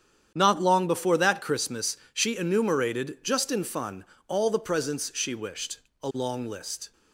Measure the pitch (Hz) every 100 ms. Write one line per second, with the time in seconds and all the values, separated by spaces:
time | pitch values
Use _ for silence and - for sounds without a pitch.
0 | _ _ _ 160 196 208 180 185 180 165
1 | 185 165 185 196 - 139 - 117 - -
2 | - - 220 208 170 202 220 151 120 117
3 | 135 - - 262 - 240 170 151 113 95
4 | - - _ 190 220 214 220 165 139 147
5 | - - - 117 107 85 - - _ _
6 | 139 127 127 123 120 101 - - - _
7 | _